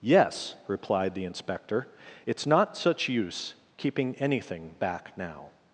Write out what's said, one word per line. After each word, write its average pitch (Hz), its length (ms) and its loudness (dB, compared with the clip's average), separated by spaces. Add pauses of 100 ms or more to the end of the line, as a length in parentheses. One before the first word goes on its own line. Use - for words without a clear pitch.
"Yes," 127 520 4 (100)
replied 95 480 0
the 92 120 -4
inspector, 95 640 -6 (380)
"it's - 200 -2
not 165 320 4
such - 320 2
use 107 460 -2 (200)
keeping 135 400 -2
anything 92 640 -2
back 90 380 -4
now." 78 340 -10 (220)